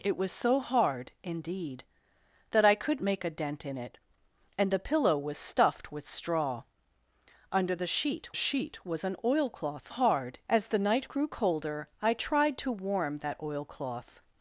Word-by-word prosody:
It 200 Hz, -, +1 dB
was 190 Hz, -1 st, -1 dB
so 245 Hz, +8 st, +3 dB
hard, 225 Hz, -, +1 dB
indeed, 165 Hz, -5 st, -6 dB, 0.7 s
that 215 Hz, -1 st, +6 dB
I 205 Hz, 0 st, +10 dB
could 280 Hz, +8 st, -2 dB
make 195 Hz, -1 st, 0 dB
a 170 Hz, -, -2 dB
dent 150 Hz, -1 st, -5 dB
in 135 Hz, -1 st, -5 dB
it; 120 Hz, 0 st, -9 dB, 0.6 s
and 200 Hz, -1 st, +3 dB
the 195 Hz, -, +3 dB
pillow 285 Hz, -, +3 dB
was 145 Hz, +1 st, -4 dB
stuffed -, -, +2 dB
with 150 Hz, -1 st, -9 dB
straw. 150 Hz, -8 st, -1 dB, 0.9 s
Under 185 Hz, -1 st, +2 dB
the 180 Hz, 0 st, -3 dB
sheet 285 Hz, -, 0 dB
sheet 280 Hz, -5 st, -1 dB
was 165 Hz, -3 st, -4 dB
an 190 Hz, -1 st, -2 dB
oilcloth 235 Hz, -, -1 dB
hard. 145 Hz, -, +1 dB
As 225 Hz, -1 st, +3 dB
the 215 Hz, -2 st, +1 dB
night 220 Hz, +6 st, +2 dB
grew 290 Hz, +2 st, 0 dB
colder 155 Hz, -, -2 dB
I 225 Hz, +2 st, +4 dB
tried 295 Hz, +4 st, +2 dB
to 260 Hz, -, -1 dB
warm 190 Hz, -8 st, -2 dB
that 145 Hz, +1 st, -6 dB
oilcloth. 145 Hz, -4 st, -7 dB
185 Hz, 160 wpm, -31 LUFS, 150-230 Hz, 0.9 s, I